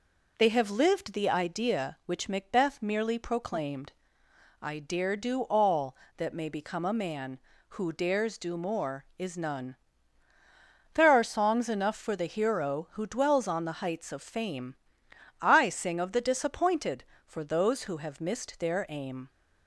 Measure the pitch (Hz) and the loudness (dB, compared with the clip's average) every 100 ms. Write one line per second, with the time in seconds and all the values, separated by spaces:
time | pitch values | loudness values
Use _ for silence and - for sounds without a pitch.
0 | _ _ _ - 226 233 208 208 330 392 | _ _ _ 4 4 4 0 4 4 4
1 | - 208 196 165 190 175 240 170 135 - | -2 -2 2 2 0 0 0 0 -2 -8
2 | - 175 - 196 _ 240 277 - 208 214 | -6 -6 -4 -6 _ 4 4 0 -4 -2
3 | 220 233 - 240 - 170 147 139 139 _ | -2 -4 -2 -4 -2 -4 -4 -6 -10 _
4 | _ _ _ _ - _ 147 151 147 180 | _ _ _ _ -20 _ -8 -8 -4 -2
5 | 185 208 247 262 240 214 202 160 135 _ | 0 -2 -2 -2 0 4 4 4 -2 _
6 | - - 160 170 156 151 - 175 175 226 | -20 -6 -6 -4 -6 -6 -8 -4 -2 -2
7 | 190 147 131 131 _ _ _ - 175 151 | -2 -6 -8 -12 _ _ _ -4 -4 0
8 | 175 196 220 - 175 170 180 220 139 135 | 0 2 0 -4 -6 -4 -4 -2 -2 -6
9 | _ - 185 175 160 139 127 131 _ _ | _ -10 -8 -4 -4 -4 -8 -12 _ _
10 | _ _ _ _ _ _ - _ _ - | _ _ _ _ _ _ -20 _ _ 6
11 | 320 262 220 - 208 233 233 208 196 214 | 8 8 6 2 2 2 0 0 -2 -2
12 | - 196 165 - 220 202 143 143 175 - | -6 -2 -4 0 0 0 0 -2 -6 -8
13 | 214 226 277 285 202 165 165 160 185 165 | -6 0 4 4 2 -2 -4 -4 -4 -4
14 | - 143 - 226 220 135 127 - _ _ | -8 -12 -8 -6 -4 -6 -10 -14 _ _
15 | _ - - _ 175 294 226 - 180 170 | _ -20 -20 _ 4 6 4 -2 -4 -2
16 | 185 233 247 254 285 - 349 349 190 131 | -2 0 0 -2 -2 0 0 2 -2 -6
17 | - - _ - 151 160 202 262 - 160 | -12 -20 _ -10 -2 2 2 0 -6 -8
18 | 156 135 165 233 - - 170 180 180 147 | -8 -6 -6 -6 -8 -6 -2 -2 -4 -8
19 | 135 131 131 _ _ _ | -8 -10 -14 _ _ _